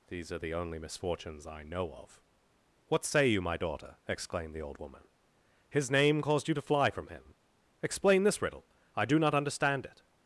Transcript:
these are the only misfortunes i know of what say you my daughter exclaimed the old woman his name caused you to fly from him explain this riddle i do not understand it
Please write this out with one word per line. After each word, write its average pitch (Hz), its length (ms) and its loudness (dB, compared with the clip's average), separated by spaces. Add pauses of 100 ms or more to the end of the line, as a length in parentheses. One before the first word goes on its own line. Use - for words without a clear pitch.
these 87 240 -10
are 87 80 -6
the 80 140 -6
only 82 260 -6
misfortunes 78 640 -8
i 78 180 -14
know 82 300 -4
of - 300 -20 (640)
what - 180 0
say 143 220 4
you 107 120 4
my 85 180 -2
daughter 73 500 -6
exclaimed 82 480 -6
the 78 80 -6
old 71 160 -12
woman 69 280 -16 (640)
his 143 220 -2
name 147 320 4
caused 143 260 0
you 160 60 0
to 143 140 -4
fly 139 220 4
from 85 180 -8
him - 260 -16 (480)
explain 190 420 4
this 202 160 4
riddle 73 300 -6 (240)
i 107 140 0
do 143 100 4
not 156 160 4
understand 143 540 0
it - 160 -20 (240)